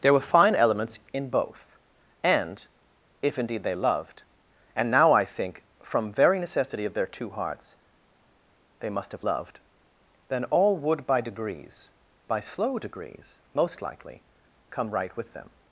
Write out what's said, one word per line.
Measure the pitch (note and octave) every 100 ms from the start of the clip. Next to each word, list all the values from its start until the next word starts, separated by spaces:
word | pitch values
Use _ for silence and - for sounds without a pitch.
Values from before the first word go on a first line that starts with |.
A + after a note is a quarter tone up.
There | C#3
were | C#3 -
fine | E3+ G3+
elements | - A#2 G#2 A2+ - _
in | C3+ C3+
both, | B2+ - - - _ _ _ _ _
and, | F3 D3 E2+ G2 - _ _ _ _ _
if | C#3+ B2+
indeed | A#2 A2+
they | F#2+
loved, | F2+ A#2+ D#2+ E2 - _ _ _ _ _
and | - A#2
now | B2+ D#3+
I | A#2
think, | G2 - F#2 F2+ _ _
from | - B2+ G#2+
very | G#2 D3+ F#3+
necessity | F3 D3+ B2+ G#2+
of | G#2
their | G#2
two | F#2+ - A2
hearts, | G#2 E2+ D2+ - - _ _ _ _ _ _ _ _ _ _
they | A2
must | G2 -
have | -
loved, | G#2 D2+ - - _ _ _ _ _ _ _
then | B2+ B2+
all | D#3+ G#3 F#3
would, | C#3+ D#3 C3+
by | C3
degrees, | A#2 G#2+ A2 E2 - - - _ _ _ -
by | A2
slow | - - A#3 B3+
degrees, | G#2 F#2+ D2+ - - - _
most | - F3 -
likely, | D2+ - - - _ _ _ _ _
come | - A2+
right | G#2 F#2 -
with | A2
them. | - - _ _